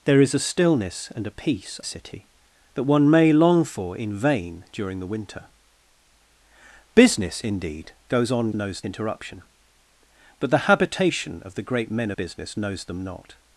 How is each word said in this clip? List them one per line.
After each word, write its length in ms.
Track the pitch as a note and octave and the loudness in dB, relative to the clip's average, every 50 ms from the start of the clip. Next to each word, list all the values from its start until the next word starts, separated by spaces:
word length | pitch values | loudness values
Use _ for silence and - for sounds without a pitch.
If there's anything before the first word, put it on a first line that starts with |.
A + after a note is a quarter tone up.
| _ | _
There 160 | - C#3 C#3 | 4 6 6
is 120 | C#3 A#2+ - | 6 6 4
a 60 | C3 | -2
stillness 720 | - - - - F3 E3+ D#3+ B2 G2 F2+ - - - - - | -2 -2 0 2 4 4 4 2 0 -4 -8 -12 -14 -12 -10
and 120 | A#2+ G2+ | -10 -10
a 40 | G#2+ | -10
peace 480 | - - - E3+ B2+ F#2 - - - - - | -10 -6 -4 -4 -4 -4 -6 -14 -16 -14 -14
city 440 | - - G2 _ - - G#2 _ _ _ _ _ _ _ _ _ _ _ | -14 -14 -14 _ -16 -18 -18 _ _ _ _ _ _ _ _ _ _ _
that 160 | D3 B2+ C#3 | -4 0 2
one 180 | D3 D3 C#3+ C#3+ | 4 6 6 6
may 240 | D#3 E3 E3 D#3+ | 8 8 6 6
long 320 | D#3 D3+ E3 F3 F3 E3+ D#3+ | 6 6 6 6 6 4 2
for 320 | D3+ - - F#2+ F2 F2+ | 0 -4 -8 -8 -8 -6
in 160 | - A#2 G#2+ | -6 -6 -6
vain 520 | G#2 G2 A#2 D3 C#3+ G#2+ F2 F2 E2 E2+ - _ | -4 -2 0 0 0 0 -4 -8 -12 -14 -18 _
during 260 | - - G#2 F#2+ F#2 F#2 | -8 -8 -6 -6 -6 -8
the 80 | F#2 | -8
winter. 380 | F#2 G#2+ A2 G#2 - - - - - _ _ _ _ _ _ _ _ _ _ _ _ _ _ _ _ _ _ _ _ _ _ - - - - _ _ _ | -6 -8 -8 -8 -12 -16 -18 -18 -18 _ _ _ _ _ _ _ _ _ _ _ _ _ _ _ _ _ _ _ _ _ _ -20 -20 -20 -20 _ _ _
Business 460 | A3 B3 A#3+ - - F#2+ E2+ - - | 8 8 8 6 0 -4 -4 -4 -6
indeed 500 | - A2+ G#2 F#2 F2+ D#2+ D2+ D#2+ - - - _ _ _ | -6 -4 -4 -4 -4 -8 -8 -10 -14 -18 -20 _ _ _
goes 240 | C3 B2 A#2+ A2+ | 0 0 0 0
on 200 | C3 A#2+ A#2 A2 G#2 | 0 -2 -2 -2 -2
knows 280 | G#2+ G2+ G2 F#2 - - | -4 -4 -6 -8 -8 -10
interruption, 560 | G#2 F#2+ - G#2+ A2 - - - - - F2+ - _ _ _ _ _ _ _ _ _ _ _ _ _ _ _ _ _ _ | -10 -8 -6 -6 -6 -6 -8 -12 -16 -16 -18 -20 _ _ _ _ _ _ _ _ _ _ _ _ _ _ _ _ _ _
but 140 | _ D3 C3 | _ -2 0
the 180 | D3+ - - - | 0 0 4 2
habitation 720 | G3+ G3 F#3+ E3+ - - F#3+ F3 - - - D#3+ F2 E2+ | 2 2 2 -4 -2 0 0 0 0 -2 -8 -10 -12 -12
of 140 | E2+ G2 - | -14 -10 -10
the 80 | - G2+ | -10 -6
great 260 | - B2+ A#2+ A2+ A2 | -4 -4 -4 -4 -4
men 220 | G#2+ A2+ A#2 G#2 G2 | -4 -4 -4 -4 -4
business 420 | G2+ F#2+ E2+ - - E2 - - | -6 -8 -8 -8 -12 -14 -10 -8
knows 280 | A2 G#2 G2+ G2 F2+ - | -6 -6 -6 -6 -8 -8
them 180 | - F2 F2+ F#2+ | -10 -10 -8 -8
not. 340 | F#2+ F2 - - - - _ _ _ _ | -10 -12 -14 -18 -20 -20 _ _ _ _